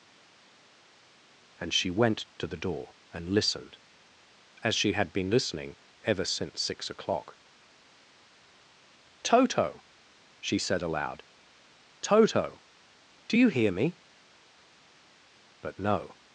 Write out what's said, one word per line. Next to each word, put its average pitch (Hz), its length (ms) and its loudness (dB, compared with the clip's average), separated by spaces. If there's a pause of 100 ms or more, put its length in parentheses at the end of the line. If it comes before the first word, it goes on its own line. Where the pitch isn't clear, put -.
(1600)
And 85 140 -4
she - 180 0
went 110 340 2 (140)
to - 80 -4
the 82 100 -8
door 80 360 -6 (200)
and 87 160 -8
listened, 92 480 0 (880)
as 110 120 0
she 104 180 2
had 95 200 -2
been 95 160 -2
listening 78 460 -2 (300)
ever 95 200 0
since - 360 -6
six - 280 -6
o'clock. - 480 -8 (1900)
"Toto!" 233 600 2 (580)
she - 180 -2
said 90 240 -2
aloud. 73 400 -4 (760)
"Toto, 190 600 4 (680)
do - 100 2
you 240 140 6
hear 110 220 2
me?" 113 260 -2 (1600)
But 76 180 -10
no 95 380 -2 (200)